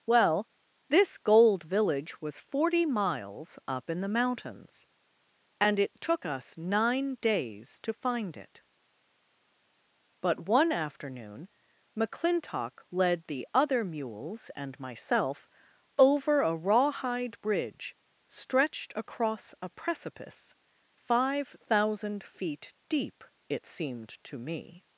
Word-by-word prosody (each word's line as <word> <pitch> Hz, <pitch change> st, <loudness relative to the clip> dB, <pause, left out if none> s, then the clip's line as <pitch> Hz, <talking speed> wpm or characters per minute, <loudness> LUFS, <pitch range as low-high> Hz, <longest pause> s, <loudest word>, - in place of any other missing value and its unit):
"Well, 225 Hz, -4 st, +5 dB, 0.4 s
this 370 Hz, +7 st, +5 dB
gold 215 Hz, -4 st, +7 dB
village 160 Hz, -4 st, 0 dB
was 150 Hz, -2 st, -6 dB
forty 340 Hz, +4 st, +2 dB
miles 165 Hz, -, -2 dB
up 130 Hz, -2 st, -4 dB
in 165 Hz, +2 st, -3 dB
the 195 Hz, -, -2 dB
mountains, 240 Hz, +3 st, -3 dB, 0.7 s
and 205 Hz, 0 st, +5 dB
it 200 Hz, -, 0 dB
took 335 Hz, 0 st, 0 dB
us 135 Hz, -5 st, -6 dB
nine 230 Hz, +10 st, +1 dB
days 125 Hz, -, -2 dB
to 225 Hz, -, -3 dB
find 230 Hz, -6 st, -3 dB
it. -, -, -17 dB, 1.6 s
But -, -, +1 dB
one 255 Hz, -, +4 dB
afternoon 140 Hz, -, -6 dB, 0.5 s
McClintock 230 Hz, -, -2 dB
led 180 Hz, -2 st, +2 dB
the 145 Hz, -6 st, -7 dB
other 260 Hz, -2 st, +4 dB
mules 150 Hz, -, -8 dB
and 140 Hz, -1 st, -9 dB
myself 130 Hz, +2 st, -2 dB, 0.5 s
over 285 Hz, +2 st, +6 dB
a 165 Hz, -, +2 dB
rawhide 245 Hz, -, +1 dB
bridge 210 Hz, 0 st, -3 dB, 0.3 s
stretched 270 Hz, +3 st, +1 dB
across 220 Hz, -1 st, -3 dB
a 185 Hz, -, -6 dB
precipice 335 Hz, -, -7 dB, 0.4 s
five 265 Hz, +3 st, 0 dB
thousand 210 Hz, -2 st, +1 dB
feet 155 Hz, -6 st, -7 dB, 0.2 s
deep, 305 Hz, -3 st, -2 dB, 0.3 s
it -, -, -4 dB
seemed 125 Hz, -9 st, -6 dB
to 140 Hz, -, -9 dB
me. 165 Hz, +7 st, -9 dB
205 Hz, 110 wpm, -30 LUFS, 155-250 Hz, 1.6 s, gold